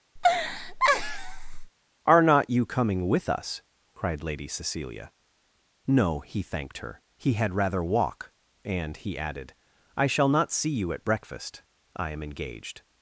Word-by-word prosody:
"Are 165 +2 +9
not 145 -5 +6
you 120 -1 +3
coming 100 -8 0
with - - +1
us?" - - -3 0.3
cried 80 -2 -4
Lady 75 -3 -6
Cecilia. - - -5 0.7
"No, 115 - +3
he 70 - -6
thanked 70 -2 -7
her, - - -12 0.2
he 135 - +1
had 105 -4 0
rather 95 -2 0
walk, 85 - -1 0.3
and," 85 -6 -4
he - - -7
added 70 -4 -7 0.4
"I 140 - +3
shall 140 +1 +4
not 155 +4 +3
see 155 - +2
you 100 - -2
at - - -7
breakfast 110 -2 -4 0.3
I 75 - -4
am 75 +1 -8
engaged." 75 -1 -9
95 Hz, 140 wpm, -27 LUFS, -, 0.7 s, Are